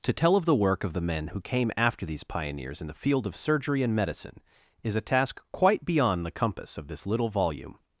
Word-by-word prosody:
To - - +1
tell 170 +3 +5
of 200 -4 +2
the 165 -3 +6
work 95 -5 +2
of 95 -6 -3
the 90 - -2
men 80 -2 -2
who 100 - -7
came 125 +2 0
after 115 -4 +2
these 80 -2 -5
pioneers 70 -1 -6
in 80 - -7
the 75 - -9
field 135 - 0
of 90 - -7
surgery 145 -1 +1
and 115 -3 +1
medicine 105 -2 -3 0.4
is 110 -2 -3
a 110 - +1
task 130 +2 +1
quite 190 +3 +4
beyond 125 - +2
the 85 - -5
compass 105 -2 -2
of 75 - -12
this - - -6
little 115 +3 0
volume. 85 -10 -2
110 Hz, 235 wpm, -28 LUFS, 85-135 Hz, 0.4 s, the